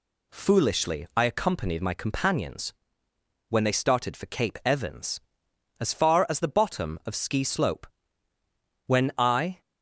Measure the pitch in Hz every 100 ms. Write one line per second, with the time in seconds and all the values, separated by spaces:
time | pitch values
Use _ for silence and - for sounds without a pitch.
0 | _ _ _ - - 202 127 - - 78
1 | 78 - 120 - 190 185 123 82 92 87
2 | 110 - 190 165 73 - - _ _ _
3 | _ _ _ _ _ 110 110 - - 123
4 | - - - - 110 - 123 143 95 -
5 | - - _ _ _ _ _ _ 120 -
6 | 160 165 - 156 160 202 214 - 80 80
7 | - - - 139 135 - 127 - - _
8 | _ _ _ _ _ _ _ _ - 127
9 | 131 - 123 120 170 185 _ _